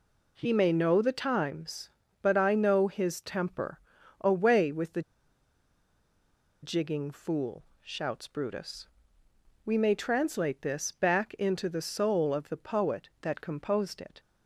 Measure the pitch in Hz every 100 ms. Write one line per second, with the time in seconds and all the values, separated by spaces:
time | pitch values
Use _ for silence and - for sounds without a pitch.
0 | _ _ _ _ 233 220 185 165 165 180
1 | 233 262 277 240 147 156 160 - - _
2 | _ _ 196 196 190 214 208 196 190 -
3 | 185 165 - 196 180 - 113 - _ _
4 | - _ 196 190 220 233 156 156 165 175
5 | - _ _ _ _ _ _ _ _ _
6 | _ _ _ _ _ _ - 170 156 151
7 | 143 - - 156 123 - - _ - -
8 | 147 113 - - 127 - - - - _
9 | _ _ _ _ _ _ - 220 214 208
10 | - 240 311 - 160 131 147 143 - _
11 | 180 185 214 - 196 185 185 165 - -
12 | 208 196 151 143 147 151 - 214 180 117
13 | - _ 165 147 - 147 - 208 196 -
14 | - - _ _